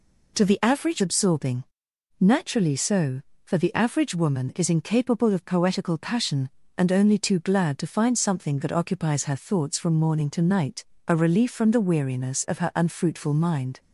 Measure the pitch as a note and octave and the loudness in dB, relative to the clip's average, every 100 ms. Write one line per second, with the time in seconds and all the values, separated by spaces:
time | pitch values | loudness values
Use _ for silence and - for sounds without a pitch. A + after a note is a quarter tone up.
0 | _ _ _ - G3 G3+ A3 C#4 E4 E4 | _ _ _ 0 2 4 2 0 -2 -2
1 | F3+ - G3 D#3+ C3+ B2 - _ _ _ | -2 0 0 0 -2 -6 -8 _ _ _
2 | _ _ F#3+ C#4+ - A#3+ E3 C3+ - G3+ | _ _ 4 4 0 -2 0 0 -2 0
3 | C#3+ C3 - - - E3+ F3+ - A#3 D#4 | 0 -4 -12 -20 -4 0 0 0 0 0
4 | D4 E3+ D#3+ C3+ B2+ - F3 E3 - A3+ | -2 0 0 0 -4 -4 0 0 2 0
5 | B3+ A#3 A3+ F#3 - F3+ F3+ F#3 F3+ D#3+ | 0 2 2 0 0 0 0 0 -4 -4
6 | - A#3 - C#3+ C3 - - - F3+ F#3 | -2 -4 -2 -2 -4 -8 -14 0 2 4
7 | G#3 G3+ - F#3+ F3+ G3 E3 C#3 D#3+ - | 4 4 2 0 2 0 0 -2 -4 0
8 | A#3 A#3+ - F#3 D#3 C#3 C#3+ E3+ E3+ F#3 | 0 0 -2 -2 -2 -2 -2 -2 -2 -2
9 | D#3+ D3 - C#3 - G3 D3 - E3+ D#3+ | -2 -2 -2 -6 -2 -2 -2 -2 0 2
10 | D#3+ D#3 D3 - E3+ G3 C3+ - - - | 2 0 -2 0 0 0 -2 -6 -20 -12
11 | - E3+ E3 F3 A#3+ - A3 A#3 F#3 D#3+ | -2 2 4 2 0 0 2 2 2 0
12 | C3+ B2+ B2+ C3 - C#3+ F3 - E3+ - | 0 -4 -4 -6 -6 -4 -2 0 -2 0
13 | E3+ - D#3 D3 E3+ D3+ B2+ C3 _ | -2 -2 -2 0 0 0 -4 -10 _